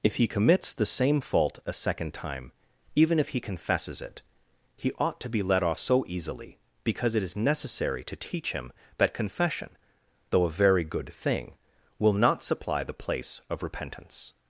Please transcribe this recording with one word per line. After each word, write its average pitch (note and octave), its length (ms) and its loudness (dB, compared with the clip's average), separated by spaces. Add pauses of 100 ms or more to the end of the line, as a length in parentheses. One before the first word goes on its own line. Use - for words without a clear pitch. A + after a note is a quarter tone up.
If - 120 2
he A#2 120 2
commits B2 460 2
the A2+ 120 0
same C#3 360 2
fault D#2+ 460 0
a F#2 60 -4
second E2+ 420 -2
time, C2 380 -8 (440)
even D#3+ 220 6
if D3 120 0
he B2+ 120 -4
confesses F2 600 -4
it, - 220 -12 (540)
he - 220 -2
ought D#3 220 0
to - 80 -8
be A2 140 0
let F#2 200 2
off E2 180 0
so B2+ 280 2
easily, C#2+ 520 -6 (260)
because A2 320 0
it G#2+ 60 2
is F#2 140 -4
necessary F#2 680 -2
to - 120 -8
teach - 360 -6
him B1+ 200 -8 (260)
that F#2+ 160 2
confession, - 560 -4 (600)
though F#2 140 6
a E2 60 2
very F#2 340 4
good D#2+ 240 -6
thing, - 440 -4 (460)
will G#2+ 140 6
not A#2 320 2
supply D2+ 400 -2
the C#2 80 -6
place - 480 -6 (100)
of E2 120 -4
repentance. - 720 -8 (160)